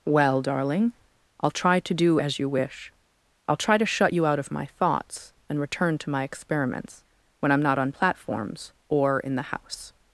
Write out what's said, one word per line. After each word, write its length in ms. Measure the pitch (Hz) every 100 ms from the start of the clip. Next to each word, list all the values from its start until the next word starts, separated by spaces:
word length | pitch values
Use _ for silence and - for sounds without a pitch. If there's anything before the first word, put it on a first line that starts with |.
"Well, 360 | - 147 139 135
darling, 520 | 135 135 139 165 233 - _ _ _ -
I'll 100 | 147
try 280 | - 180 180
to 140 | -
do 260 | 170 170 156
as 220 | 147 135
you 100 | 139
wish. 440 | 135 135 - - _ _ _ _ _ -
I'll 80 | 151
try 200 | - 214
to 80 |
shut 300 | 220 - 202
you 140 | 170 156
out 120 | 143
of 120 | 135
my 160 | 147 151
thoughts 680 | _ 180 - - - - _ _
and 100 | 147
return 380 | 143 - 175 156
to 120 | -
my 120 | 139
experiments, 800 | 135 - - 151 127 - - - _ _ _ _
when 120 | 147
I'm 120 | 139
not 160 | 147 139
on 140 | 135
platforms 840 | - 185 - - 110 107 - - _ _
or 320 | 147 139 135
in 160 | 135 127
the 160 | 139
House. 420 | - - - - _ _